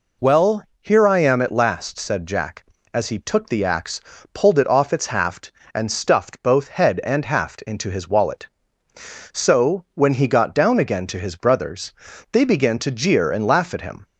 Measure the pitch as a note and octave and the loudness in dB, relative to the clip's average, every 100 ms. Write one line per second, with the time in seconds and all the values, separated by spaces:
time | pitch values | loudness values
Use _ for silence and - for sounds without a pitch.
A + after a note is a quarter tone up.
0 | _ _ C3 D3+ G3 G#3+ _ _ - A3 | _ _ 2 4 2 -2 _ _ 0 4
1 | G#3 F#3+ D3 B2+ B2 A2+ A#2 F2 - - | 4 4 2 2 0 0 0 -2 -12 -14
2 | - G2+ E2+ F#2+ D#2 - _ _ _ A#2+ | -6 -6 -4 -6 -6 -12 _ _ _ -6
3 | A2 G#2 - G#3+ G#3+ A2+ F#2+ E2 - - | -4 -8 -2 -4 -2 -2 0 -2 -6 -14
4 | - - _ - G3+ D3+ C3 C3 C#3+ D#3+ | -16 -20 _ 2 4 4 4 2 2 -4
5 | - G#2+ F2 - - _ _ A2 A2 - | -4 -2 -2 -4 -20 _ _ -6 -6 -6
6 | - B2+ - - B2+ C3+ - - D#3+ F#2 | 0 0 0 -6 0 0 0 0 0 0
7 | - C#3+ C#3+ C#3+ D#2+ - - G#2+ G#2 F#2+ | -2 -4 -2 -4 -4 -12 -12 -8 -6 -8
8 | F2 G#2 F2 - - _ _ _ _ - | -2 0 0 -4 -18 _ _ _ _ -20
9 | - - - - - C3+ C3 F#3 _ - | -20 -20 -14 -4 2 4 2 -2 _ 0
10 | C#3 C3 C3+ A#2+ A2 - F#3 B3 C3 G2 | 2 2 2 2 2 2 2 2 0 -4
11 | F#2 F#2+ G2 E2 A#2+ B2+ D2 F2+ - _ | -6 -8 -8 -2 0 0 -2 -10 -16 _
12 | - - _ A3+ C4+ E3+ B2+ A2+ C#3+ A#2 | -20 -20 _ 0 2 2 0 0 -4 -4
13 | D#3+ C3 D#2+ F#2+ G#2+ D#3 E3+ - F#2 G1+ | 0 2 0 -2 0 0 -2 -10 -10 -14
14 | - | -20